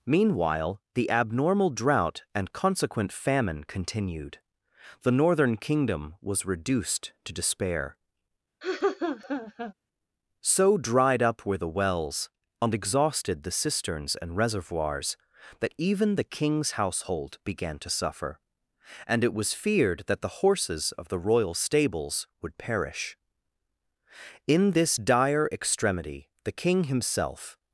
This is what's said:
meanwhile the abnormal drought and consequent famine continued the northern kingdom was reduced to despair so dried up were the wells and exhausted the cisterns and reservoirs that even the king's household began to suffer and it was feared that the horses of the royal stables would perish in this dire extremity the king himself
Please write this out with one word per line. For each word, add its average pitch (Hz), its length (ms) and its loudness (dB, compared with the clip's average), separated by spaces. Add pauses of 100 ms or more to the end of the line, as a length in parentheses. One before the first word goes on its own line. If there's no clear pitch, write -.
meanwhile 98 760 2 (120)
the - 180 0
abnormal 135 580 2
drought 110 540 0 (100)
and 98 200 -2
consequent 151 580 0
famine 104 520 -2
continued 87 760 -6 (640)
the 127 80 4
northern 139 460 4
kingdom 98 640 -2
was 98 240 -4
reduced 92 680 -2 (100)
to - 100 4
despair 85 640 0 (2500)
so 190 380 4
dried 127 440 4
up 117 220 2
were 98 140 0
the 85 100 -4
wells 85 600 0 (300)
and 113 140 2
exhausted 104 680 0
the 87 80 -6
cisterns 80 680 -4
and 85 200 -8
reservoirs 85 800 -2 (420)
that - 180 -4
even 202 380 0
the 156 100 0
king's 151 480 0
household 90 760 -4
began 82 320 -6
to - 120 -12
suffer - 500 -6 (680)
and 117 160 2
it 117 100 2
was 107 200 -2
feared 135 540 0
that 101 120 -2
the - 200 -8
horses 185 580 0
of 85 100 -12
the 92 100 -4
royal 101 360 2
stables 87 720 -2 (140)
would 80 160 -10
perish 90 580 -4 (1300)
in 185 260 6
this 165 260 2
dire 131 560 4
extremity 78 720 -2 (160)
the 104 80 -4
king 180 320 2
himself 107 760 -2 (140)